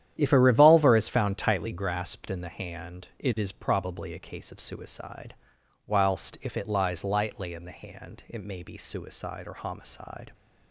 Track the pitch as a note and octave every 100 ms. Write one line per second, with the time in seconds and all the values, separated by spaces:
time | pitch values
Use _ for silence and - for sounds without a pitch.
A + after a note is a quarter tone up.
0 | _ - D3 C3+ B2+ A#2 D3+ E3 D3 A2+
1 | - A#2+ G2+ G2 - F#2+ F2+ F2 F#2+ F2+
2 | F2 - - F#2 F2 - F2+ E2+ E2+ F2+
3 | - _ C3+ A2 G2 - - G2+ F2+ F2+
4 | F#2 D#2+ - F2 - - - - - -
5 | - - A2+ - _ _ _ _ - G2+
6 | G2 F#2+ - - B2+ A2+ G2+ G2+ F#2 F#2
7 | G2+ G#2 G#2+ - F2+ E2+ E2+ - G2 F2
8 | F#2 G2 - G#2 G2 F#2 F2+ F#2+ - F#2+
9 | - - F2+ F2+ F#2 - F#2+ F#2 - -
10 | - - - - _ _ _